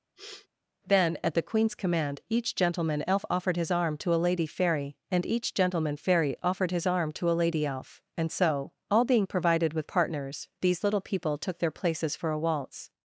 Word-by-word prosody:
Then, 180 Hz, -4 st, +4 dB
at 160 Hz, -, 0 dB
the 165 Hz, -, +2 dB
queen's 220 Hz, -1 st, +1 dB
command, 160 Hz, -8 st, -1 dB
each 230 Hz, 0 st, 0 dB
gentleman 165 Hz, -4 st, +1 dB
elf 195 Hz, +1 st, +1 dB
offered 180 Hz, -1 st, 0 dB
his 170 Hz, -1 st, -1 dB
arm 170 Hz, -3 st, +1 dB
to 170 Hz, -, 0 dB
a 165 Hz, 0 st, +2 dB
lady 175 Hz, -2 st, +1 dB
fairy, 150 Hz, -4 st, -1 dB
and 180 Hz, -1 st, +1 dB
each 235 Hz, +1 st, -1 dB
gentleman 170 Hz, -6 st, +1 dB
fairy 160 Hz, -4 st, +2 dB
offered 185 Hz, 0 st, 0 dB
his 175 Hz, 0 st, -1 dB
arm 175 Hz, -4 st, +1 dB
to 170 Hz, +2 st, 0 dB
a 170 Hz, -, +1 dB
lady 170 Hz, -3 st, +1 dB
elf, 135 Hz, -2 st, -7 dB, 0.2 s
and 165 Hz, -1 st, -1 dB
so, 150 Hz, -6 st, 0 dB, 0.2 s
all 225 Hz, +4 st, +5 dB
being 235 Hz, -5 st, +4 dB
provided 170 Hz, -4 st, +1 dB
with 155 Hz, -2 st, -4 dB
partners, 150 Hz, -6 st, -2 dB
these 180 Hz, -2 st, +1 dB
little 205 Hz, -1 st, +1 dB
people 170 Hz, -8 st, -2 dB
took 175 Hz, +3 st, -5 dB
their 165 Hz, -2 st, +1 dB
places 160 Hz, -2 st, -2 dB
for 160 Hz, -, -2 dB
a 155 Hz, -, -1 dB
waltz. 155 Hz, -4 st, -3 dB
170 Hz, 190 wpm, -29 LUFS, 155-185 Hz, 0.2 s, all